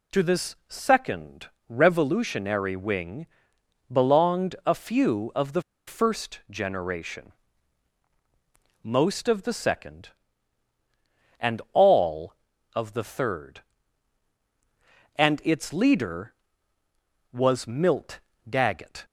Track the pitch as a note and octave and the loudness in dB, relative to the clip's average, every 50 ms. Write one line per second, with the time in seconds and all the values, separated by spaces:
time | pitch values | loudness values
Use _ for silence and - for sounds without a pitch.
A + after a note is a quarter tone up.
0 | _ _ - G3 F3 E3 F3+ E3+ - - - _ _ _ - - - - F#3 - | _ _ 0 0 2 2 0 -2 -2 -8 -12 _ _ _ -16 -8 4 4 4 4
1 | - - G#2 E2+ D#2 D2+ C#2 - - - _ _ _ - A#2 A#2+ D3+ F3+ F3 E3+ | 4 -4 -8 -8 -8 -14 -18 -20 -20 -20 _ _ _ -12 2 6 6 6 6 4
2 | D3+ C3 E3 A3+ A#3 - - A2 G2 G2 G#2 G2+ G2 F#2+ F#2+ F#2+ F#2+ G#2+ G2+ F#2 | 0 2 0 -2 -2 -4 -6 -6 -4 -2 -2 -2 -2 -2 -4 -4 -2 -2 -2 -2
3 | E2+ E2+ F#2+ C#3+ E3 _ _ _ _ _ _ _ _ _ _ _ _ _ B2+ C3+ | -4 -6 -10 -12 -14 _ _ _ _ _ _ _ _ _ _ _ _ _ 0 2
4 | B2+ C3 C#3+ D3+ E3+ F3 F3 F3+ F#3 F3+ - - _ - E3 - - - A3 C4 | 4 6 6 4 4 4 0 -2 -4 -4 -6 -4 _ -2 -2 -2 -4 -4 0 0
5 | C#4 F#3 A#2 G#2 G#2+ A#2 - C3+ C#3+ C#3 C#3 F3 - _ _ _ _ - - - | 2 2 0 -2 -4 -6 -4 -4 -6 -2 -4 -6 -6 _ _ _ _ -20 -4 0
6 | A3+ A3+ G#3+ - - - - - _ - G#2 G2+ G2+ F#2+ F#2+ F#2 F2+ F2+ F2+ E2+ | 0 0 0 -4 -10 -14 -16 -20 _ -16 -8 -6 -6 -4 -4 -6 -4 -4 -6 -6
7 | E2 - - - C2 - _ _ _ _ _ _ _ _ _ _ _ _ _ _ | -8 -12 -14 -14 -18 -20 _ _ _ _ _ _ _ _ _ _ _ _ _ _
8 | _ _ _ _ _ _ _ _ _ _ _ _ _ _ _ _ _ A2+ A#2 B2+ | _ _ _ _ _ _ _ _ _ _ _ _ _ _ _ _ _ 0 2 2
9 | D3+ G3 - - - B3 A3+ G3 - A#3+ A3+ - - A#2 F2 - - D2 D2+ D#2+ | 2 2 -2 -2 -2 -2 -2 -2 -2 -8 -8 -2 -2 -2 -2 -2 -8 -18 -18 -18
10 | - - _ _ _ _ _ _ _ _ _ _ _ _ _ _ _ _ _ _ | -20 -20 _ _ _ _ _ _ _ _ _ _ _ _ _ _ _ _ _ _
11 | _ _ _ _ _ _ _ _ - A#2 A2+ G#2+ - _ _ F#3 G3 G3 F3+ A#2 | _ _ _ _ _ _ _ _ -4 -4 -4 -4 -10 _ _ 6 8 8 8 6
12 | F2+ E2 D#2 D#2 E2 F2 _ _ _ _ _ _ _ _ _ A#2 A#2 G#2+ G#2+ A#2+ | 4 2 -2 -6 -12 -14 _ _ _ _ _ _ _ _ _ -6 -6 -4 -6 -8
13 | G#2+ - - - C#3 A2+ F#2 D#2 C#2+ C2 - - _ _ _ _ _ _ _ _ | -8 -6 -6 -4 -4 -4 -4 -6 -10 -16 -20 -20 _ _ _ _ _ _ _ _
14 | _ _ _ _ _ _ _ _ _ _ _ _ _ _ _ _ _ _ _ _ | _ _ _ _ _ _ _ _ _ _ _ _ _ _ _ _ _ _ _ _
15 | _ _ _ - D3+ D3+ D3+ C#3 - D#3 D#3+ - - - C#3 E3 A#3+ C#4 C#4 E3 | _ _ _ 2 2 2 2 0 0 -2 -2 -2 -4 -8 -4 0 2 2 2 2
16 | A#2 F2 E2 E2+ G2+ A2+ _ _ _ _ _ _ _ _ _ _ _ _ _ _ | 0 -4 -6 -8 -10 -12 _ _ _ _ _ _ _ _ _ _ _ _ _ _
17 | _ _ _ _ _ _ - B2 C3 C3 C3 B2 - A2+ A2+ C#3 F3 F3+ D3 G#2+ | _ _ _ _ _ _ -4 2 2 2 2 0 -4 -8 -4 0 0 0 0 0
18 | - - - - _ _ _ _ _ A2 A#2 C3 B2+ A2 F#2+ - - _ _ - | -4 -14 -20 -20 _ _ _ _ _ -6 -2 0 0 0 -2 -4 -14 _ _ -20
19 | - _ | -20 _